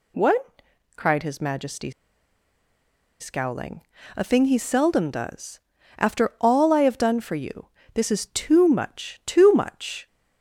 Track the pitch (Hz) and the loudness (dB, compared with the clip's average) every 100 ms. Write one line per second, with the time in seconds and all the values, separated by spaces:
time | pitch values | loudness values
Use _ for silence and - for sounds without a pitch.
0 | _ - 226 466 - _ _ _ _ - | _ -2 0 0 -4 _ _ _ _ -4
1 | 170 151 160 135 147 135 143 - 139 - | -2 0 -4 -8 -6 -6 -10 -10 -12 -12
2 | _ _ _ _ _ _ _ _ _ _ | _ _ _ _ _ _ _ _ _ _
3 | _ _ - 147 131 120 - - _ _ | _ _ -12 -6 -6 -8 -12 -14 _ _
4 | - - - 247 269 247 - 254 311 277 | -16 -8 0 2 2 0 0 0 0 0
5 | 156 127 117 - - - _ _ _ - | -2 -6 -10 -12 -20 -20 _ _ _ -4
6 | 220 - 233 _ 233 262 311 311 277 240 | -4 0 -4 _ 2 4 2 4 2 2
7 | 233 233 - 156 131 - - _ _ - | -2 -2 -6 -8 -8 -12 -18 _ _ -6
8 | 220 202 - - - 320 359 208 - - | -2 -4 -4 -10 2 4 6 2 -2 -12
9 | - - - 339 403 320 - _ - - | -18 -14 -2 6 6 6 0 _ -14 -14
10 | - _ _ _ | -18 _ _ _